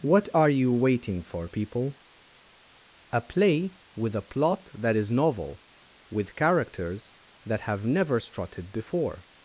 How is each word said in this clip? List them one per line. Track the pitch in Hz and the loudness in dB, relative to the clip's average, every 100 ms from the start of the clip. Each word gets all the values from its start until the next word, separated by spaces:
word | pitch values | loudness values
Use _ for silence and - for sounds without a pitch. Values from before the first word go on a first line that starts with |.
What | 143 196 202 | 4 4 4
are | 165 156 | 4 4
you | 135 127 | 4 4
waiting | 120 131 123 - 90 | 4 4 2 0 -6
for, | - 87 85 | -6 -8 -6
people? | 107 104 120 135 139 - - - - - - - - - - - | -4 -4 -2 -4 -6 -20 -20 -20 -20 -20 -20 -20 -20 -20 -20 -4
a | 117 | -4
play | - 175 202 156 185 - - - | -2 2 4 4 -2 -8 -16 -4
with | 113 104 | -2 -2
a | |
plot | - 135 156 196 - | -4 0 0 0 -6
that | 101 113 110 | -4 0 0
is | 104 | 2
novel, | 120 160 107 71 78 - - - - - | 2 2 0 -8 -10 -20 -20 -20 -20 -6
with | 107 98 - | -4 -4 0
characters | 156 175 117 - 85 98 - - - - | 2 2 0 -6 -6 -6 -10 -18 -20 -18
that | 107 110 | -4 -4
have | - 104 | -2 -2
never | 110 165 165 120 | 0 0 0 0
strutted | - - 87 - 90 | -2 -8 -8 -8 -8
before? | 110 - 175 131 82 - - | -8 -4 -2 -2 -6 -16 -20